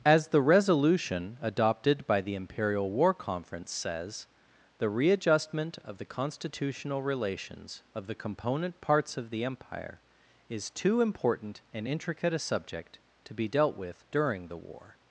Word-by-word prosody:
As 155 +1 +7
the 155 -2 +6
"Resolution" 150 - +4
adopted 115 +5 +2
by 100 - +4
the 100 +1 -5
Imperial 100 +1 -2
War 140 - +4
Conference 90 - -8
says, - - -6 0.5
"the 110 - +1
readjustment 155 - +2
of 105 - -14
the - - -10
constitutional 140 0 -5
relations 125 -9 -5
of 105 -3 -8
the 110 - -6
component 135 - -4
parts 150 -3 +2
of 120 -3 -7
the 110 0 -3
Empire 130 0 -8 0.5
is 110 -3 -6
too 215 +6 +2
important 120 - -1
and 110 -1 -7
intricate 165 +5 -2
a - - 0
subject - - -5 0.3
to - - -15
be 110 -2 -3
dealt 150 0 +3
with 90 -2 -11
during 125 - 0
the 85 - -11
war." - - -18
130 Hz, 145 wpm, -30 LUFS, 105-155 Hz, 0.5 s, As